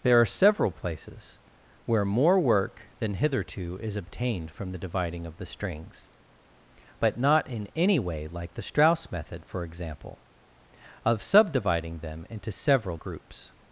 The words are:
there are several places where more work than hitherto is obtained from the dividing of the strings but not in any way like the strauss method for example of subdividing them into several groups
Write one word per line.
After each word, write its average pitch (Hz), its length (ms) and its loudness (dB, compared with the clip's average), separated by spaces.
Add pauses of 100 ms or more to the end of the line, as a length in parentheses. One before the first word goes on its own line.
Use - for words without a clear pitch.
there 123 160 6
are 117 60 6
several 185 460 2
places - 680 -8 (460)
where 110 200 2
more 139 340 4
work 107 500 2 (100)
than 104 160 -2
hitherto 92 680 -2
is 107 140 -4
obtained 98 540 -4
from 92 220 -8
the 90 60 -6
dividing 87 480 -4
of 80 120 -10
the - 80 -8
strings 85 640 -8 (920)
but 113 200 0
not 147 280 4
in 107 280 -6
any 180 240 4
way 80 280 -2
like 85 300 -6
the - 80 -6
strauss 160 480 2
method 80 340 -8
for 90 180 -6
example 82 560 -8 (840)
of 117 180 2
subdividing 98 760 4
them 80 300 -8
into 110 220 -8
several 101 480 0
groups - 540 -10 (200)